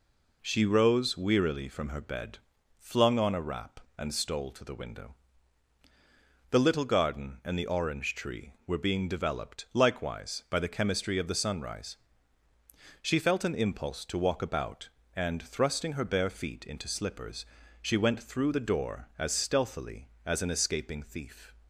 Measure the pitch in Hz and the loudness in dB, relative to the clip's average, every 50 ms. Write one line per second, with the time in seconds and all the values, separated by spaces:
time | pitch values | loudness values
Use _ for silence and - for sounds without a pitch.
0 | _ _ _ _ _ _ _ _ - - - 110 107 98 104 110 110 117 120 123 | _ _ _ _ _ _ _ _ -8 -2 2 4 4 6 6 8 8 8 6 6
1 | 127 123 - 82 92 101 110 104 90 80 71 69 67 67 - - 73 73 71 73 | 2 0 -4 -2 2 4 4 6 6 4 0 -2 -6 -8 -6 -6 -6 -6 -6 -8
2 | 69 - 67 60 58 57 - - _ _ _ _ _ _ _ _ - - - 120 | -6 -6 -6 -6 -6 -10 -14 -20 _ _ _ _ _ _ _ _ -18 -2 6 6
3 | 117 117 120 117 107 104 98 87 78 73 67 58 57 - _ - - _ _ - | 6 8 8 4 2 2 2 0 -2 -4 -6 -6 -8 -12 _ -20 -20 _ _ -8
4 | 76 76 73 - - - 82 73 69 65 - - - 69 69 58 62 58 57 52 | -8 -6 -4 -4 -4 -2 -2 -4 -4 -6 -10 -14 -12 -12 -10 -10 -10 -10 -10 -14
5 | 50 - - _ _ _ _ _ _ _ _ _ _ _ _ _ _ _ _ _ | -14 -16 -18 _ _ _ _ _ _ _ _ _ _ _ _ _ _ _ _ _
6 | _ _ _ _ _ _ _ _ _ _ - 127 127 156 160 151 143 120 117 95 | _ _ _ _ _ _ _ _ _ _ 4 6 6 6 4 2 0 4 4 4
7 | 82 76 65 69 69 67 67 65 - 85 90 87 87 - 87 87 85 78 71 69 | 4 4 0 -4 -8 -10 -12 -10 -6 -4 -2 -2 0 0 0 0 0 0 -2 -4
8 | 67 - - - - 69 62 55 50 65 - _ _ - 87 80 - 98 95 95 | -6 -6 -6 -6 -8 -8 -8 -10 -12 -16 -20 _ _ -2 -2 0 2 2 2 2
9 | 95 87 95 82 90 80 69 60 53 - - - - _ - 120 127 123 120 - | 0 0 -2 0 0 -2 -2 -2 -8 -10 -12 -16 -16 _ 4 6 6 6 6 0
10 | - 69 57 52 50 - - - _ _ - 90 85 85 - - 107 101 95 - | -6 -6 -6 -6 -10 -10 -12 -12 _ _ 0 0 0 0 0 0 0 0 0 0
11 | - - 98 92 87 85 95 - - 107 101 85 67 60 55 52 - - - _ | -2 0 0 0 0 0 -2 -2 -2 -2 -4 -4 -6 -8 -10 -10 -12 -14 -16 _
12 | _ _ _ _ _ _ _ _ _ _ _ _ _ - _ _ - - - _ | _ _ _ _ _ _ _ _ _ _ _ _ _ -20 _ _ -20 -20 -20 _
13 | - - 170 156 - 170 185 185 - 180 160 85 113 104 90 - - 73 71 - | -2 0 0 2 4 2 2 2 0 -2 0 2 0 0 0 -2 -6 -6 -6 -8
14 | - - - 87 90 90 85 - - 82 - 78 65 53 50 _ - - _ _ | -10 -6 -2 2 2 2 2 0 -4 -2 -2 -2 -2 -4 -8 _ -18 -20 _ _
15 | _ _ _ 95 90 85 85 82 - - - - 127 143 - - - 165 143 139 | _ _ _ -2 -2 0 -2 -4 -6 -10 0 2 2 2 2 -2 -4 -4 -2 -4
16 | 123 95 98 92 92 95 - - - 78 58 - - - 76 73 - - - - | -2 0 2 2 2 0 -2 -4 -8 -8 -8 -10 -12 -12 -10 -10 -8 -8 -4 -2
17 | 104 92 - - 60 55 57 - - - - - - - - - - - 117 104 | -4 -4 -4 -6 -12 -10 -10 -12 -14 -14 -18 -20 -20 -20 -20 -10 -2 0 2 4
18 | 104 113 117 117 - - - 127 135 147 143 143 120 110 95 73 65 60 52 - | 4 2 2 0 -8 -8 -2 0 0 2 0 0 0 2 0 0 0 -4 -6 -10
19 | - - - - 76 78 - - - - - 135 127 - - - 64 57 55 55 | -12 -16 -6 -4 -4 -2 0 -2 0 2 2 0 0 0 -4 -10 -10 -10 -10 -12
20 | - - - - - 85 85 - 95 87 85 - - - - 78 73 - 78 73 | -16 -18 -20 -12 -4 -2 -2 0 0 0 0 0 0 0 0 -4 -4 -4 -8 -8
21 | 73 - - 85 71 - - - - - - - - | -8 -10 -10 -10 -10 -10 -16 -20 -20 -20 -20 -20 -20